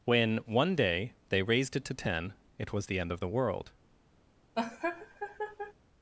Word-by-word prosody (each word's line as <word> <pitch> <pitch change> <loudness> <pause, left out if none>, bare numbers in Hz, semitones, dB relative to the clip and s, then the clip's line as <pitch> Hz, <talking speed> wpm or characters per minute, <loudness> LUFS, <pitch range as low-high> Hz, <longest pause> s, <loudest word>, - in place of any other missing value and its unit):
When, 115 -2 +5
one 125 - +4
day, 95 - +3 0.2
they 95 0 +4
raised 125 +7 +3
it 140 -1 -1
to 140 - -4
ten, 90 -6 -2 0.2
it - - -7
was 100 -1 -2
the 95 -2 0
end 90 -1 -2
of 85 - -5
the 95 - -3
world. - - -1
110 Hz, 150 wpm, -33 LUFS, 95-125 Hz, 0.2 s, When